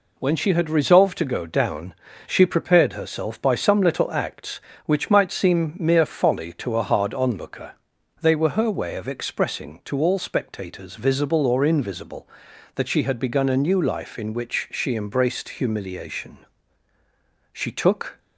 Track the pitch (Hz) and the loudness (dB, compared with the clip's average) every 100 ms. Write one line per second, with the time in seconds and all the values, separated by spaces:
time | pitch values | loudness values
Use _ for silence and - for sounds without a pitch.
0 | _ _ 131 160 202 170 156 156 135 180 | _ _ -2 0 2 2 2 0 8 8
1 | 196 - 143 104 82 139 113 76 90 - | 6 0 -2 -2 -2 0 0 -2 -10 -14
2 | - - - - 180 165 - 175 131 98 | -20 -20 -4 4 4 4 4 4 4 -2
3 | 92 - 92 - 135 120 - 208 180 - | -8 -6 -8 -2 0 2 2 4 2 2
4 | - 156 92 - - - - - - 151 | -2 -2 -6 -8 -14 -14 -16 -12 -2 -2
5 | - 202 190 - 185 170 160 160 160 170 | 4 4 4 0 2 2 0 -2 2 4
6 | 156 - 170 98 82 - 123 113 104 110 | 2 2 0 2 -6 -8 -4 -2 0 0
7 | 101 127 131 95 78 - 73 - _ _ | 0 0 -2 -2 -8 -12 -16 -16 _ _
8 | _ _ 160 156 156 175 226 165 87 90 | _ _ 0 2 0 0 -2 -2 -4 -6
9 | 101 135 - - 185 - 73 78 - 139 | -8 -8 -10 -2 -2 -2 -12 -14 -6 -2
10 | 165 190 - 147 - - 90 - 92 - | 0 0 -2 -4 -4 -12 -12 -12 -16 -2
11 | 131 131 143 160 135 127 147 160 101 85 | -2 0 0 2 2 2 2 2 0 -6
12 | 85 76 - - - - - - 127 156 | -12 -14 -16 -20 -20 -20 -12 -6 -2 0
13 | 123 123 123 139 135 131 147 190 139 82 | 0 -2 -2 0 2 2 2 0 0 -4
14 | 82 - 110 113 120 - - - - 113 | -8 -8 -6 -6 -6 -8 -8 -6 -4 -2
15 | 104 123 127 - - - 123 107 95 92 | -2 0 0 -2 -12 -4 -2 -2 -4 -8
16 | 82 - - - _ _ _ _ _ _ | -8 -10 -12 -20 _ _ _ _ _ _
17 | _ _ _ _ _ - 117 - 175 208 | _ _ _ _ _ -8 -8 0 0 0
18 | - - _ | -8 -16 _